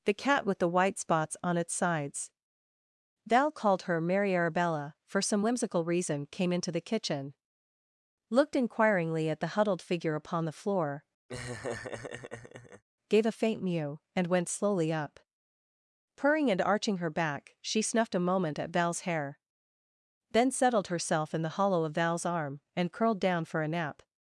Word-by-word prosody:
The 210 - +3
cat 280 -2 +2
with 195 -2 +1
the 180 - +2
white 185 +3 +3
spots 160 -3 0
on 175 -1 0
its 170 0 -1
sides 165 -6 -1 1.0
Val 255 +7 +5
called 200 - +1
her 170 -2 0
Mary 190 +3 +2
Arabella, 170 -4 0
for 195 -2 -1
some 205 +2 +2
whimsical 225 -6 0
reason 170 -4 -1
came 180 +2 -1
into 180 0 -2
the 170 - -2
kitchen, 160 -9 -4 1.0
looked 285 +6 +3
inquiringly 205 - +2
at 155 -1 -3
the 175 - -4
huddled 210 -4 +2
figure 165 -4 -2
upon 165 +2 -3
the 160 - -4
floor, 155 -6 -2 2.1
gave 215 +2 +5
a 225 - +3
faint 220 -1 -1
mew, 160 -5 -3 0.2
and 185 -2 +1
went 180 -1 +2
slowly 175 -5 +1
up, 150 -3 -5 0.9
purring 290 -1 +3
and 190 -1 +2
arching 205 +2 +2
her 170 -2 -3
back; 155 -3 -3
she 220 - 0
snuffed 225 +1 +1
a 190 - +1
moment 180 -4 0
at - - -4
Val's 170 -1 +1
hair, 150 -5 -4 0.9
then 240 +4 +4
settled 250 -7 +3
herself 165 -2 -1
in 165 - -1
the 160 -1 -4
hollow 195 -4 +3
of 155 -1 -4
Val's 170 +1 +1
arm, 150 -5 -3
and 175 -2 -1
curled 225 -3 +1
down 180 -3 +1
for 160 -1 -3
a - - -2
nap. 160 -2 -4
175 Hz, 165 wpm, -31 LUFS, 160-205 Hz, 2.1 s, Val